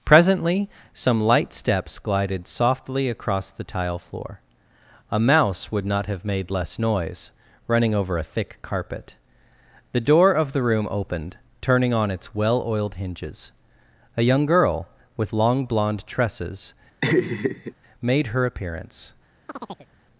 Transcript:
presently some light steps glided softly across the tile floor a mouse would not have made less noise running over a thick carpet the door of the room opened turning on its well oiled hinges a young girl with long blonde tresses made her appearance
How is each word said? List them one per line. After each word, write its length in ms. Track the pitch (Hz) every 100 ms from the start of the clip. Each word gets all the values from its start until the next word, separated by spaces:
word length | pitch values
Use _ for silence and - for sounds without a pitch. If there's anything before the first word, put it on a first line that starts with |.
presently 640 | - 151 175 185 165 185 202 - -
some 280 | - 131 113
light 320 | 107 131 -
steps 460 | - - 95 - -
glided 480 | 110 98 98 95 -
softly 600 | - 120 131 - 131 135
across 420 | 117 - 98 -
the 120 | -
tile 360 | 98 92 90 87
floor 420 | - 98 - 98 _ _ _ _ _ - _
a 80 | 107
mouse 520 | 117 156 113 92 -
would 140 | 104
not 220 | 98 101 101
have 180 | 95
made 260 | 104 98 90
less 280 | 95 87 -
noise 520 | 113 101 82 85 - _ _ _ -
running 260 | 117 113
over 240 | 104 92 85
a 60 |
thick 340 | 80 - 101 -
carpet 540 | - 95 - 110 - - _ _ _ _ _ - _
the 100 | 123
door 320 | 117 156 190
of 200 | 156 143
the 100 | 135
room 240 | 120 110 104
opened 480 | 101 98 85 80 - _ _
turning 320 | - 127 123
on 180 | 117 104
its 220 | 92 -
well 300 | 104 107 123
oiled 300 | - 107 104
hinges 560 | 90 95 87 - - - _ _ _ _ _ _ -
a 60 |
young 220 | 120 135
girl 420 | 147 175 120 80 85 _ _ -
with 160 | 107
long 320 | 107 113 131
blonde 400 | 127 110 104 107 -
tresses 680 | - 117 - 85 95 - _ _ _ - - - 104 - - - - _ _
made 280 | 117 139 131
her 180 | 127 127
appearance 680 | - 87 82 - - - _ _ _ - - 226 208 127 _ _